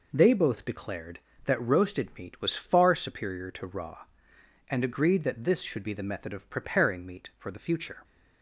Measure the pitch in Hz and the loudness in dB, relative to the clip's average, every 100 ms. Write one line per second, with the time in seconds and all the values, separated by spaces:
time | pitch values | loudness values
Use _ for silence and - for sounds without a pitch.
0 | _ 139 202 220 151 117 - - - 90 | _ 6 6 8 2 2 -6 -8 -8 -8
1 | 82 85 _ _ - 123 117 147 196 - | -8 -16 _ _ -2 0 4 4 4 -2
2 | 107 - 90 - 101 - - 175 180 165 | -6 -8 -16 -6 -4 -4 2 6 6 4
3 | - - 104 92 92 - 92 92 82 80 | -4 -6 -6 -6 -8 -8 -8 -8 -8 -12
4 | - _ _ _ _ _ _ 120 127 123 | -20 _ _ _ _ _ _ -2 -2 2
5 | 156 190 147 113 123 180 - 110 101 101 | 2 2 0 -2 -2 -2 -2 -6 -6 -6
6 | 98 98 104 98 - - - 196 139 90 | -6 -6 -8 -10 -8 -8 -2 2 2 0
7 | 90 90 - _ - 92 - 165 - - | -10 -14 -16 _ -12 -10 -4 -4 -6 -14
8 | _ _ _ _ | _ _ _ _